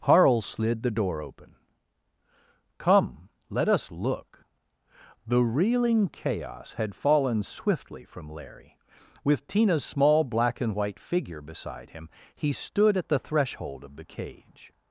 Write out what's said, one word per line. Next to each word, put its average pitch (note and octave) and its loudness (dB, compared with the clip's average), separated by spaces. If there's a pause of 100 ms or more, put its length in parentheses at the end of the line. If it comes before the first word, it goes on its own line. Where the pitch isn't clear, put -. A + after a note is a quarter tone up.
Harl C#3+ 6
slid A2+ -2
the A#2+ 0
door F#2+ -2
open. - -14 (1200)
"Come, G#2+ 2 (220)
let C3+ 0
us G3+ 0
look." G2 -6 (800)
The B2 2
reeling A3 2
chaos A2+ -6
had G#2+ -4
fallen C3+ 2
swiftly - -4
from D#2 -14
Larry. C#2+ -14 (440)
With C#3+ 0
Tina's F#3+ 2
small D3+ 4
black A#2+ 0
and A2+ -2
white G#2 -4
figure G2 -4
beside - -10
him, E2 -12 (240)
he D3 -4
stood G3+ 0
at F3+ -6
the C#3 2
threshold E2+ -4
of C#2 -16
the D#2+ -14
cage. - -14 (180)